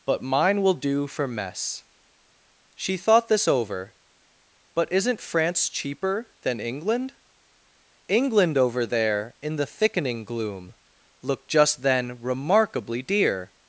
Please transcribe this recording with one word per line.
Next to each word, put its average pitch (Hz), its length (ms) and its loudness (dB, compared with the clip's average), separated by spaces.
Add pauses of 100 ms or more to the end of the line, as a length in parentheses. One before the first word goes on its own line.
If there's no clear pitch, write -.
But - 160 0
mine 160 400 2
will 190 120 4
do 143 340 -2
for 139 200 -4
mess." 104 560 -8 (920)
She 190 220 -4
thought 220 300 6
this 214 200 2
over. 104 460 0 (800)
"But - 180 -2
isn't 196 300 0
France 170 480 -2
cheaper 190 580 -6 (140)
than 123 180 -2
England?" 175 540 -4 (960)
England, 208 500 4
over 123 280 2
there 110 560 0
in 151 140 -4
the 147 100 0
thickening 135 600 -2
gloom, 104 480 -6 (480)
looked 131 260 -4
just 151 340 4
then 123 380 0
remarkably 127 840 0
dear. 131 500 0 (160)